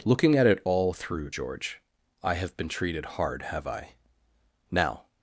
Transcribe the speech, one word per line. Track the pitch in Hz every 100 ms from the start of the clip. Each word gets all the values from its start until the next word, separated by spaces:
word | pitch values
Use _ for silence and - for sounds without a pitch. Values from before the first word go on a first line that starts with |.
Looking | 107 135 160
at | 143 120
it | 98
all | 90 92 92
through, | 90 - 85 71
George, | - 64 67 - - _ _ _ _
I | 92
have | 87 90
been | - 85
treated | - 90 80
hard; | - - 78 -
have | - 78 71
I, | - - _ _ _ _ _ _ _ _
now?" | 90 78 55 _ _